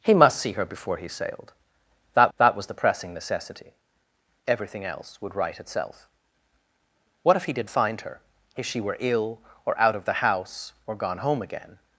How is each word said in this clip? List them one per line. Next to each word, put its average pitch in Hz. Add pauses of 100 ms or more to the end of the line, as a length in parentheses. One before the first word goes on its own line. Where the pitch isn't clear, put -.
He 220
must 151
see 104
her 98
before 90
he 85
sailed - (600)
that 120
that 117
was 101
the -
pressing 95
necessity; - (760)
everything 107
else -
would 98
right 82
itself. - (1120)
What 180
if 180
he 156
did 113
find 110
her? - (380)
If 120
she 120
were 101
ill, 113 (240)
or -
out 110
of 98
the -
house, 98 (120)
or 110
gone 92
home 135
again? - (200)